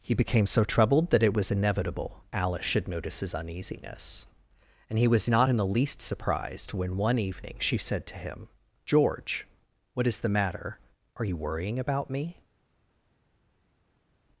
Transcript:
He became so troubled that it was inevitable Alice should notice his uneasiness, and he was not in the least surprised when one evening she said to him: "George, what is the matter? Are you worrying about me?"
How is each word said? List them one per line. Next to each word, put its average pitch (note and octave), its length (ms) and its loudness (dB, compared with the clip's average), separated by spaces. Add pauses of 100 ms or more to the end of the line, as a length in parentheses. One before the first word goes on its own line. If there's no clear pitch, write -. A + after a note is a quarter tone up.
He - 120 -2
became A2 320 4
so G#2+ 180 4
troubled C3+ 480 4
that A2 120 4
it G#2 100 4
was G#2 180 0
inevitable G2 720 -2 (100)
Alice F#2 320 -2
should G2+ 220 0
notice E2 320 -4
his F#2 160 -2
uneasiness, - 880 -6 (640)
and G#2+ 80 -2
he A#2+ 100 4
was A2+ 220 4
not A#2+ 200 4
in B2 100 2
the G#2 80 2
least A2+ 360 0
surprised - 720 -2
when F#2 240 -2
one A2+ 220 2
evening - 400 -6
she - 180 0
said F#2 300 -2
to - 80 -12
him: F#2+ 320 -10 (380)
"George, - 600 2 (460)
what B2 140 2
is - 140 2
the A2 80 0
matter? G2+ 500 -2 (380)
Are A#2 80 -2
you G2 120 0
worrying E2 440 -4
about C#3 300 -4
me?" D3 280 -6 (2000)